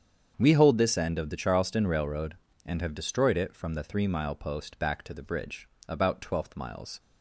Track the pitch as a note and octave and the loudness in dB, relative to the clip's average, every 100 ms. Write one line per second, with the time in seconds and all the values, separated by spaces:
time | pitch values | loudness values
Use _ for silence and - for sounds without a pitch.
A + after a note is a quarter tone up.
0 | _ _ _ - C3 D3+ D3+ A2+ A#2 - | _ _ _ 2 4 8 8 8 2 2
1 | E2 E2 D#2 E2+ G2 F#2 F#2 A2 G2+ D#2+ | -2 -2 -4 -4 2 2 2 0 2 0
2 | D2 D2+ D#2 - _ _ - E2+ E2 D2+ | 0 -4 -6 -8 _ _ -8 -4 -4 -6
3 | - - C3 F2 F#2 - E2+ D#2 - G#2 | -6 0 2 2 -2 -6 -6 -6 -4 -2
4 | G2+ E2+ D2+ D2 D#2 D2 - - D#2 C#2+ | 0 -2 -4 -6 -6 -6 -10 -4 -4 -4
5 | - - C2+ E2 - - - _ - - | -8 -14 -6 -6 -6 -14 -18 _ -12 -2
6 | F#2+ - - F2 - - A#1+ - - - | -2 -2 -4 -4 -4 -10 -10 -10 -14 -18
7 | _ _ | _ _